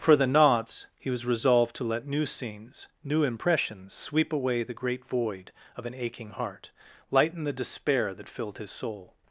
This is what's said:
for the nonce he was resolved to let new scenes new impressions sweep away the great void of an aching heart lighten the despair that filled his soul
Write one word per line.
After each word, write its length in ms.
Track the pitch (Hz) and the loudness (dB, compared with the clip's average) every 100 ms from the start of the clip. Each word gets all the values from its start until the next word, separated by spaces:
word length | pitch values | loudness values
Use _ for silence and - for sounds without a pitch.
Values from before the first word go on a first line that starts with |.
for 140 | - | 6
the 100 | 143 | 6
nonce 600 | 131 143 151 117 113 - - _ | 6 6 6 6 0 -8 -8 _
he 140 | 135 | -4
was 160 | 123 120 | -2 0
resolved 480 | 113 135 123 117 | 2 6 6 4
to 80 | - | -2
let 240 | 117 117 139 | -4 -4 -2
new 180 | 147 | -2
scenes 640 | 151 - 120 104 113 - - _ | 0 0 -2 -10 -16 -14 -16 _
new 200 | 139 156 | -4 0
impressions 720 | 143 117 175 165 - 98 95 | 0 0 2 2 0 -8 -12
sweep 400 | - - 151 156 | -6 -2 0 0
away 300 | 151 131 120 | 0 0 -2
the 100 | 113 | -4
great 320 | 117 123 127 | -4 -4 -6
void 460 | - 127 117 95 92 _ - - | -4 -2 -2 -4 -14 _ -16 -10
of 80 | |
an 80 | 117 | -10
aching 380 | 127 120 - 110 | -6 -8 -8 -12
heart 400 | 101 110 98 - _ - - _ | -6 -8 -8 -20 _ -20 -20 _
lighten 320 | 135 160 175 | 2 2 -2
the 100 | 151 | -6
despair 640 | 127 123 - - 135 104 | -2 -2 -2 0 0 0
that 120 | 95 101 | -6 -14
filled 300 | - 110 - | -8 -8 -8
his 140 | 104 | -10
soul 420 | - 120 107 92 _ _ | -8 -8 -8 -14 _ _